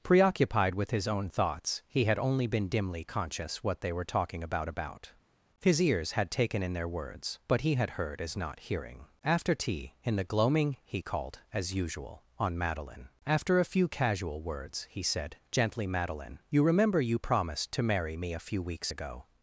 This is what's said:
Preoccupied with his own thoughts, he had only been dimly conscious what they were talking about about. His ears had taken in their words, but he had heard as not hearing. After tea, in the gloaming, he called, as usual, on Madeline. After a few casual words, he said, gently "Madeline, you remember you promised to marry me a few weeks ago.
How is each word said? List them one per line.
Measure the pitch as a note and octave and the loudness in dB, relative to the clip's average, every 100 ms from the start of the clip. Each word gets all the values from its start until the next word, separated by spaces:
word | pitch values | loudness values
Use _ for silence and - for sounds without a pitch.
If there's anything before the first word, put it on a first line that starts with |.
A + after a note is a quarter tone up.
Preoccupied | - F3+ F#3+ - C3+ A2+ F#2+ | 6 8 8 4 2 4 2
with | F#2 G2+ | 2 0
his | A2 G#2+ | 0 0
own | G#2 F#2+ | 0 0
thoughts, | - F2 D2 - - _ | 0 0 0 -6 -6 _
he | C#3 | 2
had | A2 G#2+ | 2 2
only | C3 C3 A#2+ | 2 2 2
been | A2 F#2+ | 0 2
dimly | G#2+ G2 E2+ | 0 0 -4
conscious | D#2+ A2 E2+ - D#2+ - | -4 -2 -2 -4 -6 -4
what | G#2 F2+ | -2 -2
they | F2+ | -2
were | E2+ | -4
talking | F2 G#2 F2 E2+ | 0 0 0 -4
about | E2 E2+ D#2 | -4 -2 -2
about. | D#2+ D2+ - - _ _ _ _ _ | -4 -8 -10 -20 _ _ _ _ _
His | F#3+ D#3 | 2 4
ears | F3 F#2+ D#2 | 4 2 0
had | - G2 | -2 0
taken | - A#2 G#2 | 0 0 0
in | F#2 | 0
their | F2+ E2+ | -2 -2
words, | E2+ C2+ - - - - | -4 -6 -10 -10 -12 0
but | A#2+ | 2
he | D3 C3+ | 4 2
had | G#2+ | 0
heard | - D#2 C#2+ | -2 -4 -4
as | E2 G2+ | -6 -4
not | E2 - | -6 -8
hearing. | - F2+ C#2+ E2 - _ | -6 -6 -4 -14 -20 _
After | C#3+ E3+ - | 0 0 0
tea, | D#3 - D#2+ B1 _ | -2 -2 -4 -8 _
in | - G2+ | -2 -2
the | |
gloaming, | F#2 G#2+ A#2 D#3 D3 C3+ | 0 2 4 4 2 -2
he | _ G2+ | _ -6
called, | - E2 C2+ - _ | -4 -4 -6 -12 _
as | G#2 F2 | -6 -2
usual, | F#2+ E2+ - C#2 E2 _ - | -2 -2 -4 -10 -14 _ -4
on | G2+ E2+ | -2 0
Madeline. | E2+ D#2 C#2 - B1 _ - | -2 -2 -8 -14 -18 _ -2
After | D#3 - F3+ | 0 4 2
a | F3 | 4
few | F#3+ F3+ | 2 2
casual | - B2 G2 F2+ D2+ | 2 0 0 -2 -4
words, | E2 D2 C#2 - - | -4 -6 -6 -10 -8
he | G2+ | -4
said, | F2+ F2+ D2 - _ | -2 -2 -4 -10 _
gently | - A2+ A#2+ F#2+ | 0 0 0 -2
"Madeline, | F#2 E2+ D2+ A#1+ C#2+ _ | 0 -2 -4 -8 -14 _
you | D3 | 4
remember | D3+ F3 A3 F#3 | 4 4 4 2
you | A#2+ A2+ | 2 0
promised | - A#2 E2+ D2+ - | 2 0 0 -4 -4
to | - | -2
marry | A#2 G2 D#2+ D#2+ | 0 0 0 -4
me | F2+ | -4
a | E2 | -6
few | - G2+ | -4 -4
weeks | F2+ E2 - | -2 -4 -6
ago. | D2 D2+ B1+ - _ | -6 -8 -10 -14 _